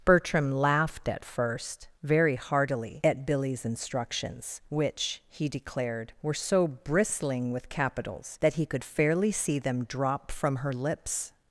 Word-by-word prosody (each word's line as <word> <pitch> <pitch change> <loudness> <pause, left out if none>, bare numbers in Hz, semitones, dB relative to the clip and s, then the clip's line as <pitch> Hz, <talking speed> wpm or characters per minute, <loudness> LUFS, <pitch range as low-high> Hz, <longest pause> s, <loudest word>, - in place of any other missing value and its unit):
Bertram 170 -5 +6
laughed 145 +3 +3
at - - -2
first 120 -1 -4
very 155 -2 +5
heartily 140 -1 0
at 140 -4 +3
Billy's 135 -4 -1
instructions, 115 0 -4
which, 150 -1 -1
he 155 -3 -3
declared, 120 -4 -5
were 150 0 -1
so 180 +4 +3
bristling 140 - 0
with 125 0 -6
capitals - - -4
that 155 -1 +5
he 160 -1 +1
could 135 -4 -4
fairly 165 +10 +3
see 155 -7 +1
them 125 -2 -2
drop 135 +4 -2
from 145 -3 0
her 140 +1 -2
lips. 145 +6 -2
140 Hz, 140 wpm, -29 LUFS, 130-155 Hz, -, Bertram